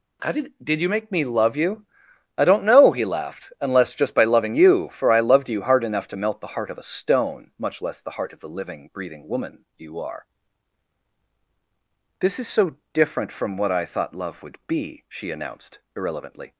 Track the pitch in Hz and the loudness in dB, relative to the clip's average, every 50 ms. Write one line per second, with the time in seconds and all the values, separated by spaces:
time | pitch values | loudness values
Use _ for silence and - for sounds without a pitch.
0 | _ _ _ _ - - 170 151 - - _ _ 127 135 156 156 170 180 202 220 | _ _ _ _ -6 -4 -4 -4 -6 -8 _ _ -4 -4 -2 -2 0 -2 -2 -2
1 | 214 _ 196 170 147 127 117 113 110 117 120 143 160 185 214 214 _ _ _ _ | -4 _ -2 -2 -2 0 2 2 2 2 2 0 -2 -2 -2 -6 _ _ _ _
2 | _ _ _ _ _ _ _ - 147 156 196 - 95 208 - - 285 196 131 123 | _ _ _ _ _ _ _ 2 4 4 4 4 4 6 8 8 8 8 6 2
3 | 110 95 85 80 73 71 73 - - - - _ 139 131 127 127 123 - - - | -2 0 0 -2 -4 -6 -10 -12 -18 -20 -8 _ -4 2 4 4 4 4 2 0
4 | 143 - - 123 113 113 117 117 107 107 113 143 180 190 156 101 82 - - - | -2 2 4 2 4 4 4 2 2 0 2 6 6 6 6 4 0 -6 -8 -2
5 | 135 123 113 113 117 117 127 139 127 - 113 101 92 - 131 127 113 110 107 101 | 2 4 4 4 6 4 4 4 4 0 -4 -4 0 2 2 2 2 -2 -4 -4
6 | 95 - - 98 101 107 101 _ - - - - 107 92 87 - - - - - | -4 -6 -8 -4 -4 -4 -4 _ -12 -10 -8 -8 -8 -8 -10 -8 -6 -6 -6 -4
7 | - - 139 127 117 90 73 65 - _ _ - 113 101 - - 92 85 82 - | 0 2 2 2 2 -2 -6 -12 -18 _ _ -8 -8 -8 -6 -6 -8 -6 -6 -8
8 | - - - - 95 - - _ - 78 82 92 95 87 82 73 71 76 _ 98 | -10 -10 -8 -8 -8 -8 -8 _ -14 -10 -10 -10 -10 -10 -12 -14 -16 -16 _ -10
9 | 95 85 78 76 - - 113 127 104 78 - _ _ _ _ _ 80 78 78 82 | -10 -10 -10 -14 -10 -8 -6 -6 -6 -8 -12 _ _ _ _ _ -18 -12 -10 -8
10 | 78 64 50 - - _ _ _ _ _ _ _ _ _ _ _ _ _ _ _ | -8 -8 -10 -12 -16 _ _ _ _ _ _ _ _ _ _ _ _ _ _ _
11 | _ _ _ _ _ _ _ _ _ _ _ _ _ _ _ _ _ _ _ _ | _ _ _ _ _ _ _ _ _ _ _ _ _ _ _ _ _ _ _ _
12 | _ _ _ _ - 196 - - 240 - - - 196 165 131 _ _ _ _ 160 | _ _ _ _ 0 0 0 0 0 2 4 2 2 2 -2 _ _ _ _ 2
13 | 156 - - 131 110 98 - - 123 104 98 95 101 98 92 90 87 - - 107 | 2 2 0 -6 -6 -6 -6 -6 -6 -4 -2 -2 0 0 0 -2 -2 -4 -4 -4
14 | 87 - - 90 90 85 82 - - 80 - _ _ - 165 156 107 78 - - | -4 -4 -6 -8 -8 -8 -8 -12 -18 -18 -18 _ _ -4 -4 -4 -4 -6 -10 -16
15 | _ _ - - - 87 78 76 76 65 57 _ - - - - _ _ _ 101 | _ _ -14 -10 -8 -8 -8 -6 -8 -10 -8 _ -10 -10 -10 -16 _ _ _ -6
16 | 92 87 80 73 67 67 _ - 71 - _ | -6 -4 -6 -6 -10 -12 _ -16 -16 -16 _